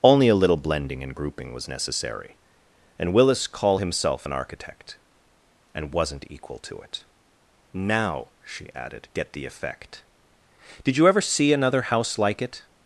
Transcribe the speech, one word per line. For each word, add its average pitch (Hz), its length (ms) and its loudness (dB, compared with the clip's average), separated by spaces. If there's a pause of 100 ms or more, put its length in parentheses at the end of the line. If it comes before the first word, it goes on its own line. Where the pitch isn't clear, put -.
Only 135 240 8
a 110 80 6
little 90 220 4
blending 71 460 -4
and 67 100 -10
grouping 67 400 -8
was 64 140 -12
necessary, 62 720 -8 (600)
and 90 160 -2
Willis 127 320 4
call 98 340 0
himself 85 500 -4
an 69 80 -6
architect, - 680 -12 (720)
and 76 200 -8
wasn't 78 360 -2
equal 65 300 -16
to - 220 -14
it. - 240 -16 (680)
Now," 95 560 -2 (160)
she - 300 -16
added, 62 400 -14
"get - 180 -6
the 67 140 -10
effect. - 560 -12 (800)
Did 131 160 0
you 165 80 8
ever 196 140 6
see 147 300 0
another 131 320 2
house 117 360 -2
like 104 240 0
it?" - 220 -12 (220)